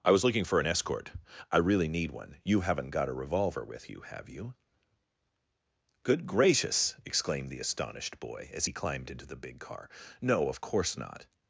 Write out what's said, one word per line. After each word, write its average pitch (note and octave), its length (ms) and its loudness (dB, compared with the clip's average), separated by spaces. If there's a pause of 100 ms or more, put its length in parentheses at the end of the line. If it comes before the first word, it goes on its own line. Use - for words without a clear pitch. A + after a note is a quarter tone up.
"I F2+ 80 8
was G2 120 8
looking A#2 220 4
for F2 140 4
an D2+ 80 2
escort. D2+ 460 -2 (400)
I D#2+ 60 6
really F2 300 4
need D#2+ 220 -2
one. G#1+ 320 -14
You G2 200 2
haven't D2+ 280 0
got D2 180 0
a C2 40 -4
revolver C#2+ 520 -2
with - 260 -12
you, G1+ 100 -12
have - 280 -14
you?" G2 260 -10 (1500)
"Good B2+ 220 4
gracious," - 800 4
exclaimed C2+ 460 -2
the B1 100 -10
astonished - 580 -6
boy - 340 -10
as - 140 -2
he - 80 -4
climbed C2+ 380 -4
into C2 140 -12
the C#2+ 120 -12
big B1+ 220 -14
car; - 300 -14 (320)
"no, F#2+ 300 2
of C2 100 -8
course - 380 0
not. G1+ 280 -12 (240)